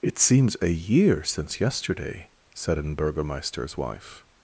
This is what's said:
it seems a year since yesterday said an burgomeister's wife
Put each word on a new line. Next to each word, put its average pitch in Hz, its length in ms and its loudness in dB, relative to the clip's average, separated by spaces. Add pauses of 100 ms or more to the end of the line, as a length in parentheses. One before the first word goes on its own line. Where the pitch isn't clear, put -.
it - 160 -2
seems 127 440 4
a 87 80 2
year 101 540 4
since - 380 -4
yesterday 90 680 -4 (240)
said 80 240 0
an 76 160 -4
burgomeister's 73 800 -4
wife 57 480 -8 (200)